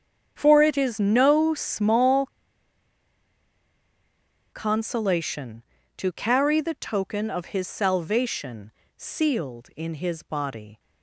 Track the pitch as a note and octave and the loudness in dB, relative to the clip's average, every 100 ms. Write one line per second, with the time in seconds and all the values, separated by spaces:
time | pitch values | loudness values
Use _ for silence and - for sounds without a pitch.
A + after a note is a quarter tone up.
0 | _ _ _ - D4 D4+ D4+ C#4+ C4+ A3 | _ _ _ 2 6 8 6 2 -2 0
1 | G3+ A3+ C#4 D4+ D#4+ D#4 - - G#3 A3+ | 2 4 6 4 2 -2 -6 -2 2 4
2 | B3+ C4+ C#4 _ _ _ _ _ _ _ | 4 2 -2 _ _ _ _ _ _ _
3 | _ _ _ _ _ _ _ _ _ _ | _ _ _ _ _ _ _ _ _ _
4 | _ _ _ _ _ - A3 G#3+ G#3+ A#3+ | _ _ _ _ _ -6 -2 0 -2 -2
5 | G#3 F3 - - B2 A2+ _ _ _ - | 0 0 -2 -8 -8 -12 _ _ _ -6
6 | F#3 - A3 B3+ C#4+ D#4 D4+ - - G3+ | -6 -4 0 2 2 0 -2 -8 -4 -4
7 | F#3+ G3+ G#3+ F3 F3 G3 F#3 - G3 F#3 | -2 -4 -4 -6 -4 -6 -6 -2 0 0
8 | D#3+ A3 B3+ - C3 A2+ G2+ _ _ _ | 0 -2 -2 -6 -8 -12 -14 _ _ _
9 | - - D#4 A#3+ C#3+ A#2+ - - E3 D3+ | -16 -2 0 0 -4 -10 -16 -8 -6 -4
10 | F3 D#3+ - D3 C#3+ A#2 G#2+ G#2+ _ _ | -4 -6 -6 -4 -4 -6 -14 -20 _ _